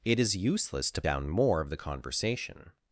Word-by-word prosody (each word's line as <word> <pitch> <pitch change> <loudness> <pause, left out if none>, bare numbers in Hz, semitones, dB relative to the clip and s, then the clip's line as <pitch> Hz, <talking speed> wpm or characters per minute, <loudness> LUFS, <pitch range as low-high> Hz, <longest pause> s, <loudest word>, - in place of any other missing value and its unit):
It 115 +1 +3
is 110 -5 +4
useless 95 - 0
to - - -4
down 70 0 -1
more 80 - +3
of 75 -3 -4
the 80 - -5
conversation. 75 - -4
80 Hz, 185 wpm, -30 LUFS, 70-115 Hz, -, is